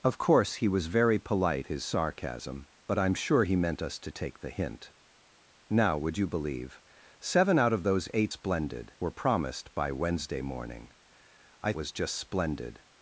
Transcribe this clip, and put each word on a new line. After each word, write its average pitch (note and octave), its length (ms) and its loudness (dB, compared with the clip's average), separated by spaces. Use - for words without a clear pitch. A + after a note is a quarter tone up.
Of B2 140 2
course C3 380 4
he A2+ 120 2
was F#2 200 2
very A2 320 4
polite F2 480 0
his D2 180 -4
sarcasm, C#2 840 -4
but G2 120 0
I'm F#2+ 160 2
sure B2 300 2
he F#2 120 2
meant E2+ 240 0
us D#2+ 200 -6
to D#2+ 100 -10
take - 300 -8
the C2+ 100 -8
hint. B1+ 420 -6
Now, G#2 260 4
would D#2+ 220 -2
you G2 80 2
believe, C#2+ 560 -6
seven F3+ 400 4
out A#2+ 140 4
of F#2+ 100 0
those F#2+ 300 0
eight G#2+ 220 0
splendid D2 720 -4
were E2+ 120 -2
promised F2 600 -2
by D2 160 -2
Wednesday D2+ 520 -2
morning! A#1 500 -10
I G#2+ 140 -2
was D#2 160 -6
just - 240 -4
splendid!" C2+ 680 -4